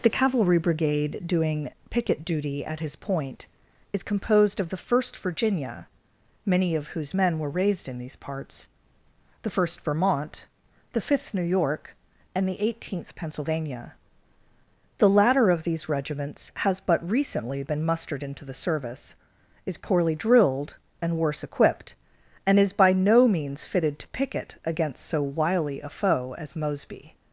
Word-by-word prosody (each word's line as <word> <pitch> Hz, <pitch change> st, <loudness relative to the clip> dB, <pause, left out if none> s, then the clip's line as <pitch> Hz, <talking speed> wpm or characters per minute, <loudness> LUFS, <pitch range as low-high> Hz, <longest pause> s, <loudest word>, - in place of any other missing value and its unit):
The 230 Hz, -, +6 dB
cavalry 230 Hz, -8 st, +3 dB
brigade 155 Hz, -1 st, 0 dB
doing 155 Hz, -4 st, 0 dB, 0.2 s
picket 235 Hz, -9 st, -1 dB
duty 145 Hz, -4 st, -3 dB
at 155 Hz, 0 st, -6 dB
his 155 Hz, -2 st, -4 dB
point 155 Hz, -10 st, -4 dB, 0.5 s
is 200 Hz, -, +1 dB
composed 210 Hz, +1 st, +3 dB
of 185 Hz, -4 st, -1 dB
the 190 Hz, -, -4 dB
First 250 Hz, +5 st, 0 dB
Virginia 185 Hz, -, -2 dB, 0.6 s
(many 185 Hz, -4 st, +2 dB
of 150 Hz, -2 st, -2 dB
whose 155 Hz, 0 st, -5 dB
men 185 Hz, -4 st, +2 dB
were 150 Hz, -2 st, -3 dB
raised 185 Hz, -2 st, 0 dB
in 125 Hz, -1 st, -7 dB
these 125 Hz, +2 st, -9 dB
parts), 135 Hz, 0 st, -8 dB, 0.7 s
the 220 Hz, -, -3 dB
First 175 Hz, -2 st, 0 dB
Vermont, 155 Hz, -1 st, -1 dB, 0.5 s
the 230 Hz, -, 0 dB
Fifth 275 Hz, -2 st, -1 dB
New 180 Hz, -, 0 dB
York, 170 Hz, -4 st, -1 dB, 0.4 s
and 190 Hz, +1 st, 0 dB
the 185 Hz, +2 st, -4 dB
Eighteenth 210 Hz, -5 st, -4 dB
Pennsylvania. 155 Hz, -4 st, -5 dB, 1.0 s
The 205 Hz, -, +7 dB
latter 210 Hz, +2 st, +6 dB
of 165 Hz, -2 st, +1 dB
these 160 Hz, -2 st, -2 dB
regiments 145 Hz, 0 st, -3 dB
has 190 Hz, -2 st, +2 dB
but 170 Hz, 0 st, +1 dB
recently 140 Hz, -, 0 dB
been 150 Hz, +1 st, -2 dB
mustered 165 Hz, -3 st, -1 dB
into 140 Hz, +1 st, -8 dB
the 135 Hz, -1 st, -9 dB
service, 135 Hz, -7 st, -3 dB, 0.5 s
is 185 Hz, -, -3 dB
poorly 170 Hz, -4 st, +1 dB
drilled 160 Hz, -, +4 dB, 0.3 s
and 170 Hz, 0 st, 0 dB
worse 155 Hz, -2 st, 0 dB
equipped, -, -, +1 dB, 0.5 s
and 195 Hz, +1 st, +6 dB
is 200 Hz, -1 st, +5 dB
by 190 Hz, -2 st, +7 dB
no 215 Hz, +7 st, +7 dB
means 150 Hz, -, -1 dB
fitted 155 Hz, -5 st, 0 dB
to -, -, -10 dB
picket 270 Hz, +1 st, -4 dB
against 160 Hz, -4 st, -1 dB
so 155 Hz, -3 st, +1 dB
wily 155 Hz, 0 st, -1 dB
a 145 Hz, -, -9 dB
foe 130 Hz, -9 st, 0 dB
as 150 Hz, 0 st, -6 dB
Mosby. 150 Hz, -2 st, -6 dB
165 Hz, 150 wpm, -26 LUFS, 150-195 Hz, 1.0 s, The